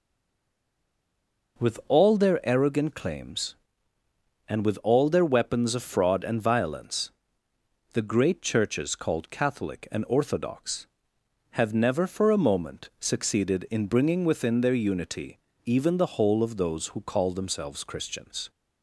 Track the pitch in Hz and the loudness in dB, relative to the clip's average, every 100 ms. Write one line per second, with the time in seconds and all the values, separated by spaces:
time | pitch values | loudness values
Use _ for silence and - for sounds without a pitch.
0 | _ _ _ _ _ _ _ _ _ _ | _ _ _ _ _ _ _ _ _ _
1 | _ _ _ _ _ _ 120 - - 143 | _ _ _ _ _ _ -2 -2 2 4
2 | 202 214 196 170 - 127 143 139 151 - | 6 4 2 2 0 2 2 0 -4 -4
3 | 90 73 64 - - - _ _ _ _ | -8 -8 -10 -10 -10 -12 _ _ _ _
4 | _ _ _ _ - 110 107 95 104 120 | _ _ _ _ -6 0 0 0 2 4
5 | 147 180 170 123 - 123 117 123 - - | 4 2 4 2 2 0 0 -2 -2 2
6 | 90 95 90 113 110 120 85 69 57 - | 2 2 -2 -2 0 0 0 -6 -8 -8
7 | - _ _ _ _ _ _ _ _ - | -8 _ _ _ _ _ _ _ _ -4
8 | 110 117 147 196 - 127 104 - 71 - | 0 2 2 0 0 0 0 -2 -6 -6
9 | - 82 - - 143 - 82 65 - 110 | -4 -4 -6 -4 -4 -2 -10 -10 -8 -8
10 | - 127 135 85 - - - - - _ | 0 0 0 -4 -4 -10 -10 -10 -12 _
11 | _ _ _ _ _ - 113 110 117 135 | _ _ _ _ _ -2 0 2 2 2
12 | 185 - 214 214 135 95 78 69 - _ | -4 2 2 4 4 2 -2 -12 -20 _
13 | - 127 - 107 95 92 98 110 101 117 | -4 -4 -2 -2 0 -2 -2 -4 2 2
14 | 147 180 170 151 120 120 123 127 104 92 | 2 2 0 0 0 2 2 2 0 -2
15 | 80 - 67 - _ _ - 123 151 180 | -4 -10 -12 -16 _ _ 0 2 2 0
16 | 175 - 104 110 113 110 85 80 - - | -2 2 2 2 0 -2 -2 -2 -8 -10
17 | - 104 92 92 95 - 71 71 - 78 | -4 0 0 -2 -6 -6 -8 -10 -10 -10
18 | - - - - - _ _ _ | -10 -12 -12 -12 -12 _ _ _